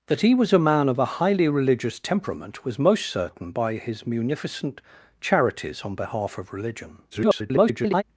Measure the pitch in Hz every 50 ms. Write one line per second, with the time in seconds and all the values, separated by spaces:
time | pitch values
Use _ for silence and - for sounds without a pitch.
0 | _ - 156 - - 226 254 254 233 185 196 175 160 156 151 151 143 135 120 127
1 | 127 - - - 170 196 202 185 170 151 147 143 135 131 131 120 - 117 - -
2 | - - 185 202 - - 85 78 82 101 - - - 131 107 - 139 180 226 214
3 | - - - 101 87 85 _ - 90 87 - 123 117 113 110 110 - 123 110 -
4 | - 123 117 117 113 123 151 - - - - - - 143 - - _ - - -
5 | - _ _ _ - - 202 175 131 107 - - - 78 76 - - 104 98 -
6 | 98 - - 110 101 95 - - 92 - - 98 107 117 113 - - - - -
7 | _ _ - - 226 220 - - 110 104 131 151 214 226 - - 120 107 - 185
8 | 208 _ _